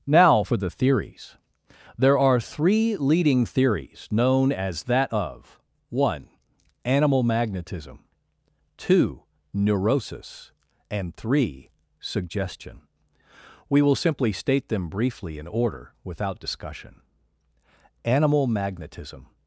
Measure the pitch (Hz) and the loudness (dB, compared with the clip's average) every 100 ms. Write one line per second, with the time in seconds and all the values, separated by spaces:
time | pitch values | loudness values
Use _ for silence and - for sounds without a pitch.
0 | - 156 180 117 98 113 92 - 127 127 | 4 6 6 6 2 -2 -2 0 2 2
1 | 64 - - - _ _ _ - - - | -2 -12 -20 -20 _ _ _ -20 -20 0
2 | 131 139 135 127 - - 165 220 226 190 | 2 4 4 2 0 0 2 2 0 0
3 | 139 170 156 127 113 - 131 92 65 - | 0 2 4 2 2 2 2 0 -6 -20
4 | - 107 123 131 135 95 95 85 - 123 | -4 0 2 4 2 0 -4 -6 -2 0
5 | 131 110 80 58 - _ _ _ _ 120 | 0 -2 -4 -8 -20 _ _ _ _ -2
6 | 135 76 65 _ _ _ _ _ 123 135 | 0 -2 -10 _ _ _ _ _ -2 0
7 | 147 135 120 113 117 95 85 90 73 64 | 2 2 2 0 -2 -4 -6 -10 -10 -18
8 | _ _ _ _ _ _ _ _ - 185 | _ _ _ _ _ _ _ _ 2 2
9 | 107 65 _ _ _ 101 104 101 101 135 | 2 -2 _ _ _ -2 0 2 2 0
10 | - 113 - - - _ _ _ _ 104 | -2 -14 -16 -20 -20 _ _ _ _ -6
11 | 90 - 113 147 107 67 - _ _ _ | -6 -8 -2 0 0 -4 -20 _ _ _
12 | - 107 87 98 92 - - 55 _ _ | -8 -6 -4 -6 -6 -8 -18 -18 _ _
13 | _ _ _ - - - _ 143 143 139 | _ _ _ -20 -20 -20 _ 2 4 2
14 | 170 147 120 98 - 139 - 104 85 95 | 0 0 -2 -2 -2 -2 0 -4 -4 -2
15 | 127 - 87 76 80 110 120 67 62 _ | -2 -2 -10 -10 -6 -2 -2 -4 -16 _
16 | 92 85 98 92 78 - 78 71 55 57 | -12 -6 -6 -6 -10 -10 -12 -14 -18 -20
17 | _ _ _ _ _ _ _ _ _ _ | _ _ _ _ _ _ _ _ _ _
18 | 117 131 151 147 131 107 98 87 78 - | -2 0 2 2 0 0 -4 -6 -12 -12
19 | 73 69 64 _ | -14 -16 -20 _